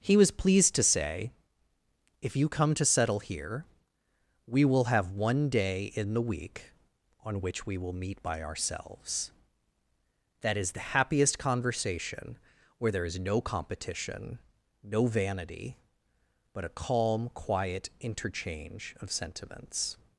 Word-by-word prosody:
He 200 Hz, 0 st, +6 dB
was 200 Hz, -2 st, +9 dB
pleased 190 Hz, -1 st, +7 dB
to -, -, +4 dB
say, -, -, +4 dB, 0.9 s
'If -, -, -5 dB
you 145 Hz, +3 st, +3 dB
come 155 Hz, 0 st, +3 dB
to 150 Hz, 0 st, +1 dB
settle 115 Hz, -6 st, +5 dB
here, -, -, -8 dB, 0.8 s
we 135 Hz, +5 st, +5 dB
will 130 Hz, -2 st, +5 dB
have 110 Hz, -7 st, +2 dB
one 115 Hz, +9 st, +1 dB
day 100 Hz, -6 st, 0 dB
in 110 Hz, 0 st, -3 dB
the 115 Hz, 0 st, 0 dB
week 110 Hz, -, -8 dB, 0.5 s
on 105 Hz, -3 st, -5 dB
which 90 Hz, -1 st, -5 dB
we 100 Hz, -3 st, -4 dB
will 90 Hz, 0 st, -6 dB
meet 90 Hz, +2 st, -8 dB
by 80 Hz, 0 st, -5 dB
ourselves. 75 Hz, 0 st, -4 dB, 1.1 s
That 110 Hz, -2 st, 0 dB
is 95 Hz, -3 st, -1 dB
the -, -, -8 dB
happiest 140 Hz, +1 st, +4 dB
conversation 125 Hz, -, -3 dB, 0.4 s
where 115 Hz, -1 st, +1 dB
there 95 Hz, -3 st, -2 dB
is 85 Hz, +2 st, -5 dB
no 100 Hz, +5 st, 0 dB
competition, -, -, -7 dB, 0.4 s
no 110 Hz, +4 st, +1 dB
vanity, 100 Hz, -7 st, -3 dB, 0.8 s
but -, -, -8 dB
a -, -, -6 dB
calm 115 Hz, -1 st, 0 dB
quiet 95 Hz, 0 st, -3 dB
interchange 85 Hz, -, -7 dB
of -, -, -10 dB
sentiments.' -, -, -4 dB
110 Hz, 135 wpm, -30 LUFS, 95-130 Hz, 1.1 s, was